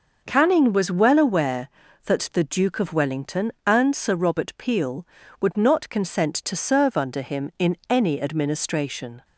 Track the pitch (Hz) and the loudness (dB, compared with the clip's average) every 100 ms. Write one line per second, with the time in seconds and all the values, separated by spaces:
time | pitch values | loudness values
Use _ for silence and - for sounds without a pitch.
0 | _ _ - 262 330 359 254 196 185 180 | _ _ -2 2 4 4 4 2 0 2
1 | 220 302 285 185 139 127 127 _ _ _ | 4 4 4 2 0 -4 -8 _ _ _
2 | - 165 - 180 156 - 190 - 190 156 | -2 -2 0 -2 -2 0 -2 0 -2 -2
3 | 143 131 135 180 220 - - 220 269 277 | -2 -4 -6 -4 -4 -4 0 2 2 0
4 | - 180 175 165 165 - - 226 135 131 | -2 0 0 0 -6 -8 -2 -2 -2 -6
5 | - _ - - 190 208 220 311 - 214 | -12 _ -20 -4 -2 2 2 2 0 -4
6 | 190 - 156 - - 180 - 277 277 165 | -4 -2 -2 -2 -8 -8 0 2 2 0
7 | 135 139 131 139 139 _ 175 175 - 254 | -4 -6 -6 -6 -6 _ 0 0 -2 0
8 | 196 143 143 156 143 151 - 160 143 - | 0 0 -2 -2 -2 -2 -4 -4 -4 -8
9 | 123 120 _ | -12 -14 _